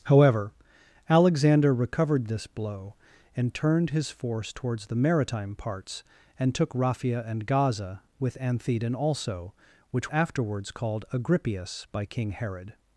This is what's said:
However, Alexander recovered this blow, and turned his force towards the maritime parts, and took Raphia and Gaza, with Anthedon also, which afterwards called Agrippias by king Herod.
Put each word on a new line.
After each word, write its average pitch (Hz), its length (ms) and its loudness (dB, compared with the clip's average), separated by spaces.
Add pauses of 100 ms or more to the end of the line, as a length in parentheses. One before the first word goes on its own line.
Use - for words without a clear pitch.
However, 131 460 6 (580)
Alexander 151 640 6
recovered 131 540 0
this 110 200 -6
blow, 104 480 -10 (400)
and 123 180 0
turned 160 380 0
his 151 200 -2
force 113 400 -6
towards 117 360 -6
the - 80 -6
maritime 120 600 0
parts, - 480 -10 (360)
and 131 160 0
took 165 200 0
Raphia 123 520 -2
and 110 200 -6
Gaza, 107 540 0 (180)
with 127 220 -4
Anthedon 120 540 -2
also, 113 580 -4 (380)
which 123 200 -2
afterwards 113 640 -2
called 110 400 -4
Agrippias 120 800 -2
by 104 140 -4
king 107 260 -4
Herod. 95 420 -10 (240)